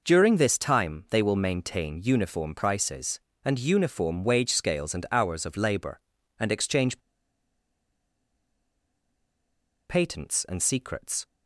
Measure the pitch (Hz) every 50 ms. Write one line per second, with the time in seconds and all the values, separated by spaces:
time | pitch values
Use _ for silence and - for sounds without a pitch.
0 | _ - 170 180 196 226 233 175 135 120 - - - - 139 120 95 78 78 78
1 | 92 _ - 113 107 101 101 98 98 92 90 90 - - - 95 80 76 76 82
2 | 95 120 131 120 98 - - 87 78 78 76 - - 101 101 98 - - - -
3 | 127 - - - _ _ _ _ _ 139 139 123 120 151 190 202 185 151 - -
4 | 90 80 85 90 92 117 123 123 127 - - - - 95 80 73 73 78 - 90
5 | - - - 120 110 90 82 80 - 85 - 98 107 107 101 92 - 76 - -
6 | _ _ _ _ _ _ _ _ 113 107 123 - - - - 143 131 127 - _
7 | _ _ _ _ _ _ _ _ _ _ _ _ _ _ _ _ _ _ _ _
8 | _ _ _ _ _ _ _ _ _ _ _ _ _ _ _ _ _ _ _ _
9 | _ _ _ _ _ _ _ _ _ _ _ _ _ _ _ _ _ - - 180
10 | 175 - - 85 73 - - - - - 90 90 - - 135 - _ - - -
11 | - - - - - _ _ _ _